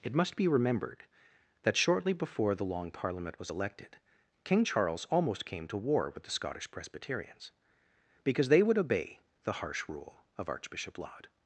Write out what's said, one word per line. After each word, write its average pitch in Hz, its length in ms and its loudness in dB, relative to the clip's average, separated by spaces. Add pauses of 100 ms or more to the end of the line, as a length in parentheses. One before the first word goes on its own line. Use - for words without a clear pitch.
It 117 120 -6
must 170 200 2
be 190 120 2
remembered 120 560 2 (600)
that 117 140 4
shortly 180 360 2
before 117 420 0
the 92 80 -4
Long 87 280 -4
Parliament 90 460 -4
was 85 140 -10
elected, 95 480 -6 (460)
King 220 220 4
Charles 87 480 0
almost 160 340 2
came 82 240 -8
to 107 80 -4
war 104 360 0
with - 100 -14
the - 80 -14
Scottish - 400 -6
Presbyterians, - 800 -10 (720)
because 131 260 2
they 160 140 8
would 214 140 4
obey 117 440 0 (240)
the 107 80 -2
harsh - 360 -6
rule 73 280 -12 (200)
of 90 120 -6
Archbishop - 500 -10
Laud. - 300 -12 (160)